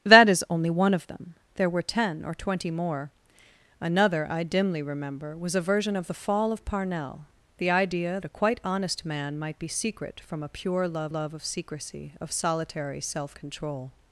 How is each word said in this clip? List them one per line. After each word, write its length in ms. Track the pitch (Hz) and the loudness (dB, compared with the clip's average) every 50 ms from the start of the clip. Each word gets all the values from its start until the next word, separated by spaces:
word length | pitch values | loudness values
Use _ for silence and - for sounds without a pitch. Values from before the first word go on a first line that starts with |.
| _ | _
That 240 | 202 220 226 233 | 12 12 12 12
is 160 | 208 185 - - - | 10 6 2 2 -2
only 200 | 175 165 165 170 | 0 0 0 0
one 240 | 165 170 190 202 196 | 2 4 4 4 4
of 120 | 165 - | 2 0
them; 280 | - - - 185 175 165 _ _ _ _ | -6 -14 -14 -14 -16 -18 _ _ _ _
there 120 | - 190 175 | -2 0 0
were 120 | 170 175 170 | 0 -2 -2
ten 420 | - - 233 233 196 156 156 160 | -2 -2 0 0 0 -2 -6 -6
or 80 | 160 165 | -8 -8
twenty 380 | - - 196 190 175 - 175 | -6 -4 -4 -4 -2 -4 -4
more. 400 | 165 165 175 170 156 135 143 147 _ _ _ _ _ - - - - _ _ _ _ _ | -4 -2 -2 -2 -4 -4 -6 -10 _ _ _ _ _ -20 -20 -20 -20 _ _ _ _ _
Another, 480 | - 170 170 185 208 208 175 156 151 - | -2 0 4 4 4 4 4 0 -2 -2
I 120 | 160 165 170 | -4 -4 -4
dimly 380 | 160 180 185 196 196 175 156 | 0 0 2 2 2 0 -2
remember, 560 | 143 143 143 143 143 139 139 135 151 151 156 | -4 -6 -6 -6 -6 -8 -8 -8 -10 -10 -10
was 160 | 165 175 180 160 | -8 -6 -2 -2
a 80 | 190 | 0
version 340 | 165 185 202 208 208 214 202 | 2 2 0 2 2 0 -2
of 120 | 190 170 | -2 -4
the 60 | - 175 | -4 -10
fall 380 | - - - 202 208 220 220 | -6 -2 0 0 2 2 0
of 140 | 226 208 - | -2 -4 -4
Parnell; 600 | - 214 196 190 185 180 165 143 131 139 151 151 _ _ _ _ _ _ | -4 -4 -2 -2 -2 -2 -4 -4 -8 -10 -14 -18 _ _ _ _ _ _
the 120 | - 180 180 | -2 0 2
idea 500 | 175 185 196 185 185 175 170 170 180 196 185 | 4 4 2 2 0 -2 -2 -2 -4 -4 -6
a 60 | 151 | -8
quite 300 | - - 208 214 240 - - | -2 0 2 2 2 0 -2
honest 400 | 190 185 196 196 175 - - - | -2 -2 0 -2 -2 -4 -6 -4
man 340 | 160 151 147 143 143 147 | -6 -4 -4 -4 -4 -4
might 200 | 151 156 156 156 | -6 -6 -6 -6
be 100 | _ 170 | _ -8
secret 540 | 156 - - - 220 208 - - - - - | -6 -6 -4 -4 -4 -4 -4 -10 -10 -10 -14
from 200 | - - 170 156 | -12 -10 -8 -8
a 60 | 147 | -8
pure 400 | 139 - - - 190 180 185 185 | -8 -10 -6 -4 -2 0 0 0
love 260 | 175 160 160 156 | 0 -2 -4 -4
love 260 | 151 156 156 156 151 | -4 -4 -4 -4 -4
of 120 | 160 151 - | -8 -10 -10
secrecy, 680 | - - 180 165 - 156 143 - - - 147 147 147 - - | -6 -6 -6 -6 -8 -10 -10 -10 -12 -12 -12 -14 -14 -12 -12
of 140 | 165 156 | -10 -6
solitary 680 | - - - 170 165 160 160 - - 160 143 143 139 139 | -6 -2 0 0 0 0 -4 -6 -6 -6 -6 -6 -6 -8
self 360 | 131 - - 156 143 143 - | -8 -6 -6 -6 -6 -8 -10
control. 580 | - - 143 - - 160 151 143 131 127 135 - _ _ _ | -14 -14 -14 -10 -8 -8 -6 -6 -8 -10 -12 -16 _ _ _